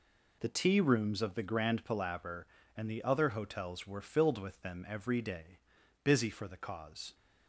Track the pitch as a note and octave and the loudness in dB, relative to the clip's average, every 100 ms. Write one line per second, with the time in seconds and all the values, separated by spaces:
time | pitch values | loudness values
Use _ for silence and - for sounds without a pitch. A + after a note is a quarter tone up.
0 | _ _ _ _ A2+ - F#3 G3+ D#3+ A#2 | _ _ _ _ -4 2 4 6 6 6
1 | G#2+ G2+ G#2+ F2+ F#2+ A2+ A2+ A2+ - G#2+ | 4 0 -2 -2 -2 0 2 0 0 -2
2 | F2+ F2+ - F2 - - _ - A2 A2 | -2 -4 -8 -10 -12 -20 _ -8 -6 -4
3 | A#2+ C3+ D3+ A2 G2+ - F2+ F2+ - G2+ | 0 2 2 -2 -6 -6 -8 -8 -8 -10
4 | - D3+ D#3+ A#2 F#2+ - F#2 F2+ F2+ G#2+ | -2 2 4 2 -8 -8 -10 -8 -8 -6
5 | G#2+ B2 A2 F2 D#2+ F#2+ _ _ _ _ | -2 -2 -2 -8 -12 -20 _ _ _ _
6 | - C#3 A2+ - G2+ F2+ - F2 D2+ D#2+ | 2 4 2 -4 -10 -10 -10 -10 -12 -14
7 | - _ _ _ | -16 _ _ _